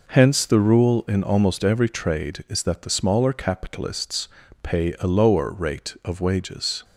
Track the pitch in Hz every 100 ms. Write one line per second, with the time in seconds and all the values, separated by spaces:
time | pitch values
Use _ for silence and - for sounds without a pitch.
0 | _ 131 131 143 - 110 104 117 120 117
1 | - 101 95 101 98 - 98 110 117 -
2 | 90 78 76 - - 107 - 85 - -
3 | 95 107 131 135 - 92 - - - -
4 | - - - - - - - 85 85 -
5 | 92 92 113 92 62 92 80 71 - -
6 | - 90 90 95 92 - - - -